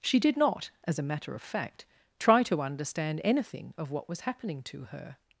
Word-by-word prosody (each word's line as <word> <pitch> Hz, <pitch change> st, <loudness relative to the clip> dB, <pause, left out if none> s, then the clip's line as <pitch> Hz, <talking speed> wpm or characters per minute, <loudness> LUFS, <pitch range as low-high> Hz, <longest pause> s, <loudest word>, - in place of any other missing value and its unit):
She 255 Hz, -, +5 dB
did 300 Hz, +2 st, +5 dB
not, 295 Hz, -1 st, +2 dB
as 165 Hz, -, -1 dB
a 150 Hz, -, -2 dB
matter 150 Hz, +1 st, -5 dB
of -, -, -12 dB
fact, -, -, -6 dB, 0.3 s
try 225 Hz, +1 st, +8 dB
to 175 Hz, -11 st, +1 dB
understand 150 Hz, +3 st, -3 dB
anything 240 Hz, +4 st, 0 dB
of 155 Hz, -4 st, -7 dB
what 150 Hz, +2 st, -6 dB
was 170 Hz, 0 st, -6 dB
happening 230 Hz, -, -5 dB
to -, -, -11 dB
her. -, -, -13 dB
170 Hz, 200 wpm, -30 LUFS, 150-245 Hz, 0.3 s, try